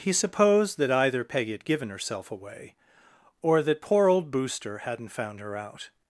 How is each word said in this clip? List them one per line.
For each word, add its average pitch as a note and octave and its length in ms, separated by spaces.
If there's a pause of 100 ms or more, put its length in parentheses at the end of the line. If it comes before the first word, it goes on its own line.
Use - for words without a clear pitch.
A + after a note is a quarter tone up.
He F#3+ 120
supposed G#3 640
that C#3 120
either C3 360
Peggy A2+ 260
had G#2 140
given C#3+ 240
herself G2 420
away, G2+ 440 (680)
or D#3+ 220
that D3+ 180
poor G3+ 300
old F3+ 200
"Booster" B2+ 500
hadn't A#2 280
found G#2 320
her G#2 160
out. G#2 340 (200)